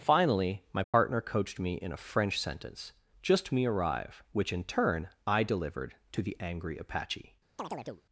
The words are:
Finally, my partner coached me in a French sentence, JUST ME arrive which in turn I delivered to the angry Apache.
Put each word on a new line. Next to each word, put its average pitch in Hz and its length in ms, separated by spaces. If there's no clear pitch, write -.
Finally, 104 720
my 98 80
partner 113 420
coached - 380
me 90 140
in 90 180
a 69 60
French - 420
sentence, - 540
JUST - 300
ME 127 140
arrive 87 680
which 101 220
in 90 100
turn 87 460
I 107 160
delivered 78 520
to - 100
the 95 160
angry 85 380
Apache. - 580